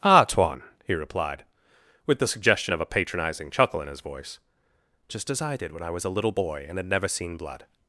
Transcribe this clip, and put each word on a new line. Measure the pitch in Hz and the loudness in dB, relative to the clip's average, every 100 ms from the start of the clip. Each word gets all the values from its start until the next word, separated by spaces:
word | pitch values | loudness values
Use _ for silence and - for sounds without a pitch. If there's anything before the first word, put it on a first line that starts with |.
"Ah, | 196 185 | 10 8
Tuan," | 123 - 85 64 - _ | 8 4 2 0 -16 _
he | - | -4
replied, | 85 76 92 76 71 _ _ _ _ _ _ | -4 -2 -4 -4 -6 _ _ _ _ _ _
with | - 143 | -2 2
the | 120 | 0
suggestion | 117 113 101 - | 2 2 2 2
of | 85 | -2
a | |
patronizing | 80 104 87 87 82 78 76 | 0 -2 -2 -2 -4 -6 -6
chuckle | - 127 82 | 0 0 0
in | 71 | -8
his | 69 | -10
voice," | 76 69 - - _ _ _ _ _ _ _ | -12 -12 -14 -18 _ _ _ _ _ _ _
just | 110 - | -10 -6
as | 135 | -4
I | 151 139 | -4 -6
did | 85 | -8
when | 82 | -8
I | 85 | -6
was | 87 | -4
a | 92 | -2
little | 95 110 | 0 0
boy | 101 90 73 71 | 0 -2 -4 -8
and | 92 | -8
had | 92 | -2
never | 95 92 | -2 0
seen | - 87 82 | -4 -6 -8
blood. | 78 65 - _ | -10 -12 -18 _